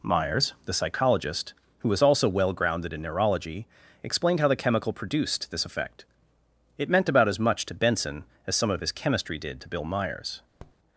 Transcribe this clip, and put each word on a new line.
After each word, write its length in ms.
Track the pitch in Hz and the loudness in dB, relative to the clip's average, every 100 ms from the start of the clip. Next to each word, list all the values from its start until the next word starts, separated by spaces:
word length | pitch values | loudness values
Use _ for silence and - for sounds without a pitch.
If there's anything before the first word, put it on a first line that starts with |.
Myers, 500 | - 85 76 90 - - | 2 0 2 0 0 -4
the 80 | - | -6
psychologist, 800 | 92 120 - 131 101 73 - - - _ _ | -2 -2 2 2 4 0 -6 -8 -16 _ _
who 100 | 117 | -2
was 120 | 98 | 4
also 260 | 143 143 117 | 6 6 2
well 260 | 92 95 | 2 0
grounded 400 | 92 87 85 85 | 2 0 0 -4
in 80 | 78 | -6
neurology, 680 | 78 85 107 90 82 85 - - - _ | -4 0 2 2 -2 -10 -12 -20 -20 _
explained 360 | 120 - 170 175 | -6 0 2 2
how 80 | 147 | 2
the 80 | |
chemical 380 | 131 127 113 110 | 2 2 2 0
produced 580 | - 104 151 117 - - | -6 -4 -2 -2 -4 -6
this 120 | 87 | -6
effect; 420 | - - - - - _ _ _ _ _ _ - | -4 -6 -8 -10 -20 _ _ _ _ _ _ -8
it 100 | 147 | 2
meant 180 | 180 180 | 2 6
about 200 | 135 107 | 4 4
as 120 | 98 | 2
much 280 | 113 - - | 0 0 -4
to 80 | |
Benson 480 | 87 117 113 - 73 - _ - | 0 2 2 -2 -8 -14 _ -4
as 80 | |
some 160 | - 110 | 0 0
of 100 | 87 | 0
his 100 | 82 | -2
chemistry 460 | - 151 123 - 78 | -4 -2 -2 -2 -8
did 240 | 76 65 | -8 -10
to 80 | - | -8
Bill 160 | 87 | -6
Myers. 560 | 76 98 92 50 - - _ _ - _ _ | -2 -2 -4 -6 -10 -12 _ _ -20 _ _